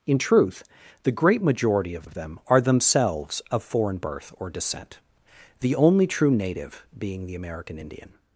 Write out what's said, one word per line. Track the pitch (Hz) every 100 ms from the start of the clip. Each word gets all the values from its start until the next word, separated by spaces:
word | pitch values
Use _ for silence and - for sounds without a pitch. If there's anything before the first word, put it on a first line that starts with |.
| -
In | 139
truth, | - 226 98 - - _ - _
the | -
great | 110 165 226
majority | 196 120 117 101 90
of | 85
of | -
them | 87 78 80 -
are | 131
themselves | 127 127 - 143 113 78 73 - -
of | 117
foreign | - 120 107 92
birth | 80 69 - -
or | 92
descent, | 80 - - - - _ _ _ - - _
the | 127
only | 123 156 196 185
true | - 147
native | 120 92 85 69 - _ -
being | 104 95 92
the |
American | 90 87 82 - 78
Indian. | 76 - 90 _ _